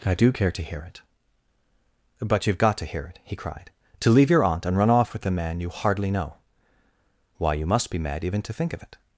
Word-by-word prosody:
"I 95 -2 +1
do 120 +7 +5
care 100 -8 0
to 90 -1 -7
hear 80 -2 -9
it." 90 +4 -17 1.2
"But - - 0
you've 100 -4 +1
got 110 -1 +3
to 85 - -6
hear 75 - -8
it," - - -19
he - - -9
cried. - - -11 0.3
"To - - +3
leave 135 +6 +7
your 165 -3 +6
aunt 85 0 0
and 90 +1 0
run 105 +3 +4
off 120 -1 +4
with 110 - -9
a 95 - 0
man 85 -1 -3
you 85 0 -5
hardly 100 +1 -1
know 95 -6 -4 1.0
why 80 -2 0
you 75 +1 -4
must 120 +8 +1
be 90 - -5
mad 75 0 -5
even 100 +4 -2
to 110 - -8
think 165 +6 -4
of - - -9
it." - - -21
95 Hz, 240 wpm, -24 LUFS, 85-110 Hz, 1.2 s, leave